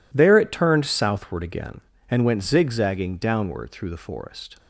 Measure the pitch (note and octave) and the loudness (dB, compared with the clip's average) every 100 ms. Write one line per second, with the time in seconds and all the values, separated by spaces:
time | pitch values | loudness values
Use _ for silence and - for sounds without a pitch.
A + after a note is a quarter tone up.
0 | _ C3 E3+ G#3+ - - E3+ D#3 C#3+ - | _ 4 6 6 4 0 2 2 0 0
1 | G#2 G2+ - F2 E2+ - - - _ _ | 0 -2 -6 -8 -6 -8 -10 -16 _ _
2 | _ B2 A#2+ A2 G2 D3 D#3 A2+ G2+ F#2+ | _ 2 2 0 2 2 2 0 -2 -2
3 | F#2 F2+ A2 A2+ G2 C#2 A#1+ - F#2+ E2+ | -6 -4 -2 -2 -2 -6 -12 -10 -10 -10
4 | - - - - - - | -12 -12 -12 -16 -20 -20